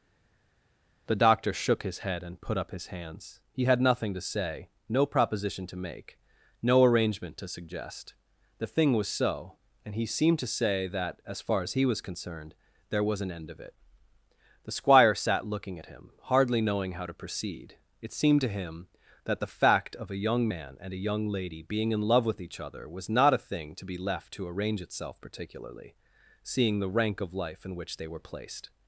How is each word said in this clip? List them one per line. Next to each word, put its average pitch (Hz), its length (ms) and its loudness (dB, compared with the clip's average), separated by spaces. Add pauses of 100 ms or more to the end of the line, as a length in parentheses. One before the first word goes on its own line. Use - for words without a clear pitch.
(1040)
The 113 100 2
doctor 110 360 6
shook - 320 0
his - 140 -4
head 90 240 -4
and 87 180 -12
put 110 180 -2
up 87 140 -4
his - 160 -10
hands. 92 520 -10 (120)
He 127 120 -2
had 123 160 4
nothing 123 340 2
to 92 60 -4
say; 80 500 -6 (180)
no 135 180 2
proposition 104 640 0
to - 80 -12
make; 87 420 -10 (420)
no 127 220 6
arrangement 113 540 4
to 92 120 -10
suggest. - 680 -12 (440)
The 113 80 -4
thing 151 260 4
was 107 140 2
so, 90 480 -2 (300)
and 104 100 -8
he 113 100 -2
seemed 160 360 2
to 117 120 -6
say 95 360 0
that, 90 360 -4
as - 160 -10
far 101 220 0
as 90 120 -6
he 131 120 2
was 117 220 -2
concerned, 82 460 -10 (360)
there 104 140 0
was 104 160 0
an 95 100 -4
end 82 200 -10
of 80 100 -14
it. 50 140 -14 (920)
The 110 80 -8
squire 127 420 8
sat 101 320 -2
looking 101 320 -6
at 78 120 -16
him, - 200 -18 (120)
hardly 127 380 4
knowing 101 320 0
how 90 140 -6
to - 140 -12
proceed. - 560 -8 (260)
It 113 100 -10
seemed 147 280 4
to 110 160 -2
him, 85 320 -8 (380)
that 107 140 -2
the - 140 -6
fact 107 420 2
of 101 160 -8
a 98 120 -4
young 117 240 2
man 78 360 -6
and 92 100 -8
a 95 140 -4
young 107 220 0
lady 92 340 -4
being 107 300 0
in 107 100 0
love 117 240 4
with 104 160 -2
each - 180 -12
other 69 260 -10
was 87 220 -10
not 131 240 6
a 120 140 -2
thing 82 280 -6
to - 120 -12
be 90 100 -6
left 90 360 -4
to 95 140 -8
arrange 98 360 -2
itself, - 400 -10
particularly, 60 720 -12 (480)
seeing 110 360 2
the 98 120 0
rank 107 320 0
of 87 100 -6
life 85 320 -6
in 92 120 -6
which 85 220 -8
they 82 100 -8
were 80 120 -8
placed. - 500 -12 (180)